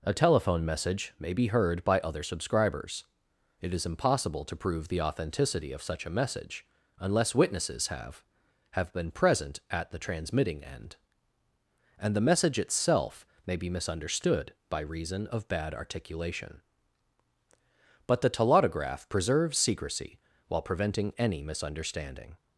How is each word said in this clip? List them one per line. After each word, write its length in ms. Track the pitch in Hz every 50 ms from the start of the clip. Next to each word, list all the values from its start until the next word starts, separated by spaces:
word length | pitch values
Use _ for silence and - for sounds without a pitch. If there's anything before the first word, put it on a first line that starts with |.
| -
A 120 | 104 101
telephone 500 | - 156 170 156 120 - 98 87 82 80
message 480 | 80 80 78 - 90 92 101 - - - _
may 120 | 76 85
be 160 | 92 107 123
heard 360 | 107 104 120 101 85 85 87 -
by 160 | 104 95 95
other 240 | - 80 76 78 76
subscribers; 800 | - 90 78 - - - 107 110 98 - - - - - - - _ _ _ _ _ _ _ _ _ _ _
it 100 | - 90
is 140 | 90 85 -
impossible 580 | 87 82 - - 127 135 131 - 101 76 71 73
to 100 | - 85
prove 320 | - - 98 82 80 78
the 120 | - 92 85
authenticity 720 | 78 78 - - 80 80 - - 143 - - 87 73 69
of 120 | 65 71 -
such 240 | - 85 - -
a 80 | 82 85
message 500 | 110 135 127 - - - - - - - _ _ _ _ _ _
unless 380 | - 92 95 101 113 113 - -
witnesses 520 | 123 170 - - 87 - - 67 58 -
have 360 | - 85 65 55 60 - - _ _ _ _ _ _ _ _ _ _
have 200 | - 95 90 87 _
been 180 | 90 85 85
present 480 | - - 185 185 147 - 80 71 71 - _ _
at 220 | - 85 82 -
the 80 | - 80
transmitting 640 | - - 90 80 82 92 107 127 139 90 76 71 69
end; 320 | - 67 55 53 - - _ _ _ _ _ _ _ _ _ _ _ _ _ _ _ _ _ _ _ _ -
and 160 | 104 107 101
the 120 | 104 110
message 300 | 143 175 - - 165 123
itself 680 | - - - - - - - 160 104 65 - - - - _ _ _ _
may 100 | - 92
be 140 | 85 90 90
misunderstood 880 | 87 87 - - 82 80 76 76 - - - 175 - 78 69 - - _ _ _
by 120 | 80 76
reason 460 | 76 76 80 82 82 82 92 98 107
of 200 | - 120 113 107
bad 280 | _ 95 82 78 80 -
articulation. 880 | - - _ - 82 - - 80 80 82 85 82 - - - - - _ _ _ _ _ _ _ _ _ _ _ _ _ _ _ _ _ _ - _ _ _ _ _ _ _ _ _ _
But 140 | - 123 -
the 80 | - 123
telautograph 800 | - - 113 117 151 190 156 90 - 82 71 65 67 - -
preserves 520 | _ - 101 87 107 135 151 170 165 143
secrecy 640 | - - - 101 - - - - - - - - _ _ _ _ _ _
while 140 | _ 82 82
preventing 520 | - - 95 85 101 104 92 110 101 104 -
any 260 | - 120 110 90 73 73
misunderstanding. 960 | 76 76 - - 76 76 78 78 - - 82 73 67 64 50 - - 78 - _ _ _